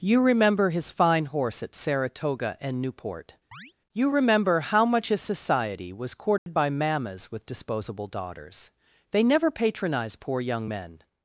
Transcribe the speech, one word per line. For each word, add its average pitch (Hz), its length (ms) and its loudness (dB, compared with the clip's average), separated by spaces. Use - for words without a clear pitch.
You 220 160 4
remember 214 520 4
his 160 180 -4
fine 165 360 4
horse 135 380 -2
at - 140 -10
Saratoga 131 840 -2
and 131 180 -4
Newport. 107 540 -8
You 254 160 0
remember 214 520 4
how 214 260 2
much 233 240 0
his 214 100 2
society 107 720 -2
was 113 220 -8
courted 196 400 -2
by 151 160 2
mammas 143 600 -2
with 110 160 -10
disposable 107 640 -6
daughters. 87 640 -10
They 208 100 2
never 302 300 4
patronize 160 640 -2
poor 131 240 -4
young 117 320 -2
men. 87 320 -8